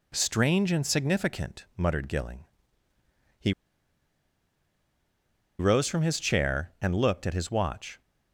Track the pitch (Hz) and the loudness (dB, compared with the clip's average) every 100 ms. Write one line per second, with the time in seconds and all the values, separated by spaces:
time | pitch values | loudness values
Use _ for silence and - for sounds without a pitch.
0 | _ - - 110 127 185 196 165 139 156 | _ -4 -2 2 4 4 2 0 0 0
1 | 139 190 180 - 73 - - - 87 76 | 0 0 0 -4 -8 -10 -18 0 0 0
2 | 67 82 60 62 - _ _ _ _ _ | -2 -4 -4 -12 -18 _ _ _ _ _
3 | _ _ _ _ 104 95 _ _ _ _ | _ _ _ _ -2 -2 _ _ _ _
4 | _ _ _ _ _ _ _ _ _ _ | _ _ _ _ _ _ _ _ _ _
5 | _ _ _ _ _ - 92 120 139 165 | _ _ _ _ _ 0 4 4 2 0
6 | 160 151 - 98 67 67 82 _ 98 90 | 0 -2 0 2 2 -2 -6 _ 0 2
7 | 127 92 92 87 85 113 87 - - - | 2 0 -2 -4 -2 -2 -2 -4 -14 -18
8 | _ _ _ | _ _ _